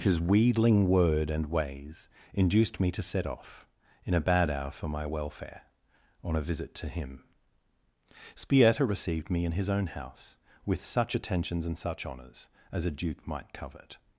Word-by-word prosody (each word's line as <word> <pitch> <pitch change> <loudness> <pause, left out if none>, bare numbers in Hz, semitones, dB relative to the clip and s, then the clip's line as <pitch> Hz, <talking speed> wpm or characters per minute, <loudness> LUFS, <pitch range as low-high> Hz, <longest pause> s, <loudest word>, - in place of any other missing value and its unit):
His 95 -5 +3
wheedling 105 +2 +5
word 80 -5 +3
and 80 -1 -3
ways 75 -1 -5 0.2
induced 100 +3 +3
me 90 -2 +2
to - - -3
set - - +3
off, - - -11 0.4
in 90 - 0
a - - +4
bad 90 0 +3
hour 70 -1 -4
for 80 - -8
my 75 0 -5
welfare, 75 -1 -8 0.6
on 80 - -2
a 80 - 0
visit 80 +1 -5
to - - -4
him. 70 -6 -8 1.1
Sbietta 130 0 +5
received 90 - -1
me 85 -2 0
in 85 - -1
his 95 +3 -2
own 100 0 +1
house 70 -6 -11 0.3
with - - -2
such - - +1
attentions 85 -1 -2
and 85 -1 -4
such - - -4
honours 65 -1 -10 0.2
as 85 - -3
a 85 - -1
duke 75 +1 -6
might - - -8
covet. - - -14
85 Hz, 170 wpm, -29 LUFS, 75-95 Hz, 1.1 s, wheedling